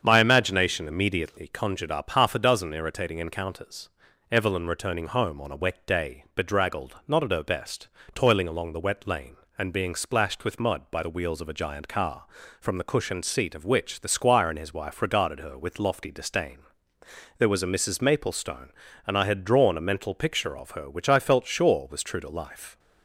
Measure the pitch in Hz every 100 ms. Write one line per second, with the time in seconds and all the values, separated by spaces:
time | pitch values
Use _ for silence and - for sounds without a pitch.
0 | 113 113 113 127 107 95 90 - 78 85
1 | 101 92 80 - 73 - 104 95 78 73
2 | - 135 120 - 123 117 85 78 80 -
3 | 87 82 82 - 95 - - - - _
4 | _ _ _ 117 107 92 85 85 98 85
5 | 80 123 101 71 71 71 92 - - 90
6 | 73 64 _ - 90 101 92 76 65 -
7 | - 156 131 85 73 85 - - - _
8 | - - 127 101 87 82 85 80 95 101
9 | - 80 65 73 _ - 92 95 90 85
10 | - 117 101 - 113 - 117 82 - 80
11 | 82 85 87 80 80 78 80 73 76 104
12 | 87 65 - - - - - 92 - 127
13 | - 92 - - 92 80 87 127 - -
14 | - - 123 123 82 78 78 80 73 -
15 | - 107 85 73 78 67 85 - 101 -
16 | 80 73 - - 76 69 - _ _ _
17 | - - - _ 113 98 90 92 - 92
18 | 127 151 - - - 65 64 - - -
19 | - 98 98 101 92 131 117 80 87 98
20 | - 95 156 - - 65 67 - 69 87
21 | - 139 - 131 - - 170 82 67 73
22 | - 87 - 82 73 - - - _ _